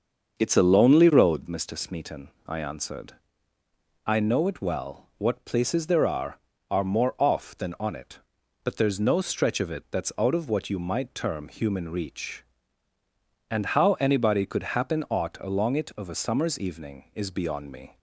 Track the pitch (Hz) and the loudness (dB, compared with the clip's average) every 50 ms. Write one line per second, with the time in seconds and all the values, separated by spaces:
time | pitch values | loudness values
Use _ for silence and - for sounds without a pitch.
0 | _ _ _ _ _ _ _ _ 113 - - 113 90 90 95 98 117 127 143 160 | _ _ _ _ _ _ _ _ -2 2 4 4 6 8 8 8 8 8 8 8
1 | 170 170 156 135 101 87 78 73 - - 85 80 - - 85 - - - 87 82 | 8 8 8 8 6 6 4 0 -4 -8 -8 -8 -8 -10 -10 -10 -8 -8 -8 -8
2 | 78 - 78 69 69 - _ _ _ - 80 80 78 73 76 78 - - 76 64 | -8 -10 -12 -12 -14 -18 _ _ _ -8 -6 -6 -6 -6 -6 -8 -10 -8 -8 -10
3 | 50 - - _ _ _ _ _ _ _ _ _ _ _ _ _ _ _ _ _ | -12 -14 -20 _ _ _ _ _ _ _ _ _ _ _ _ _ _ _ _ _
4 | _ 110 110 110 107 107 117 139 170 196 185 - 104 90 80 71 65 69 71 - | _ 0 2 2 2 2 2 2 2 0 -2 -2 -4 -2 -2 -2 -6 -8 -12 -16
5 | _ _ _ _ 101 113 123 _ _ - - 120 123 - - 170 156 156 180 160 | _ _ _ _ -2 -2 -2 _ _ -2 0 0 0 2 0 -2 0 2 2 2
6 | 135 95 73 67 67 73 - _ _ _ _ _ _ _ 98 98 98 95 98 113 | 2 2 0 -2 -4 -6 -8 _ _ _ _ _ _ _ -2 0 0 2 0 2
7 | 123 127 - - 143 143 95 71 - - - _ 98 90 82 _ 104 107 85 64 | 0 0 0 2 2 2 2 0 -4 -12 -10 _ -8 -8 -6 _ -6 -6 -6 -8
8 | 64 _ - - _ _ _ _ _ _ _ _ _ 117 - - 113 107 95 95 | -14 _ -20 -20 _ _ _ _ _ _ _ _ _ -8 0 0 0 0 2 0
9 | 104 120 147 190 185 - - - - 120 - - 95 82 82 73 - _ - 92 | 0 2 2 0 -2 -4 -2 0 0 0 0 -2 -4 -4 -4 -10 -8 _ -6 -4
10 | - - - - 107 123 147 170 160 131 107 98 - - 101 90 87 90 98 123 | -4 -4 -4 0 0 0 0 -2 -2 -2 -2 -2 -2 -4 -4 -4 -2 -2 -2 -4
11 | 135 - _ - - 104 80 76 76 - - - 113 107 98 92 85 82 82 90 | -4 -6 _ -6 -4 -4 -4 -4 -8 -12 -6 -4 -2 -2 0 -2 -4 -4 -4 -6
12 | 82 69 _ - - - - - _ _ _ _ _ _ _ _ _ _ _ _ | -6 -6 _ -12 -12 -12 -12 -16 _ _ _ _ _ _ _ _ _ _ _ _
13 | _ _ _ _ _ _ _ _ _ _ 113 110 101 95 - 143 165 202 185 - | _ _ _ _ _ _ _ _ _ _ -4 -4 -4 0 2 2 4 4 2 2
14 | 139 135 143 127 117 110 104 101 98 - - 101 - - - 123 131 - 160 156 | 2 2 2 2 2 2 2 2 -2 -2 -4 -6 -4 -2 -4 -4 -2 -2 -4 -4
15 | - _ 113 98 - 107 - - - 98 98 98 104 120 131 151 151 - - - | -2 _ -2 -2 -2 -4 -6 -10 -8 -4 -2 0 0 0 -2 -4 -6 -8 -12 -12
16 | 98 87 85 - - - 113 135 160 170 - - 98 92 80 82 78 71 69 67 | -10 -8 -8 -8 -4 -2 -2 -2 -2 -2 -4 -4 -6 -6 -6 -8 -12 -14 -14 -16
17 | - _ _ 107 104 95 90 98 87 80 76 73 73 69 67 64 67 - - _ | -20 _ _ -8 -8 -6 -4 -4 -4 -4 -4 -6 -8 -10 -14 -14 -16 -18 -20 _